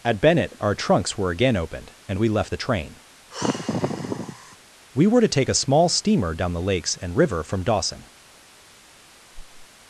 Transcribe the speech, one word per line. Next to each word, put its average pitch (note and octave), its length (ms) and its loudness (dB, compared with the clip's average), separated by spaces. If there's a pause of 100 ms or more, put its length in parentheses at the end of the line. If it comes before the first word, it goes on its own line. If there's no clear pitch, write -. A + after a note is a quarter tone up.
At A#2 160 0
Bennett D3+ 400 4
our G#2 140 0
trunks C#3 420 0
were F#2+ 140 0
again A2 260 2
opened, D2+ 380 -6 (140)
and G2 100 -4
we A2 100 2
left G#2 260 0
the F2+ 60 -4
train. - 440 -4 (1900)
We D3+ 120 4
were A#3 140 6
to G#3+ 80 4
take C3 220 0
a G2+ 80 0
small D#3 320 4
steamer C3 480 0
down F2+ 160 -2
the E2+ 100 -2
lakes F#2 360 0
and F2+ 180 -6
river A2+ 260 2
from F#2 220 -4
Dawson. - 420 -2 (1800)